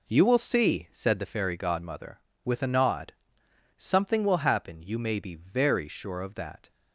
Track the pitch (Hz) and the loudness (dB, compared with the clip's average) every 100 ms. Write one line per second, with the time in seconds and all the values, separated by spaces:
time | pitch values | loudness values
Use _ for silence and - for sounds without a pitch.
0 | _ 117 208 240 - 240 220 90 - - | _ 4 6 4 4 2 2 0 -6 -2
1 | 120 104 98 107 95 87 90 82 85 76 | 0 0 -2 -4 -4 -2 -2 -2 -4 -10
2 | - - _ _ 123 123 131 127 131 78 | -12 -16 _ _ -4 -2 0 2 2 0
3 | 78 _ _ _ _ _ _ _ - 190 | -8 _ _ _ _ _ _ _ 0 2
4 | 202 220 202 175 139 110 - 80 85 113 | 2 0 2 2 2 0 -2 -16 -6 -4
5 | 113 107 92 82 87 110 143 107 73 - | -2 -4 -6 -12 -6 0 2 0 -4 -10
6 | 101 90 95 98 80 - - _ _ | -8 -8 -8 -8 -10 -12 -20 _ _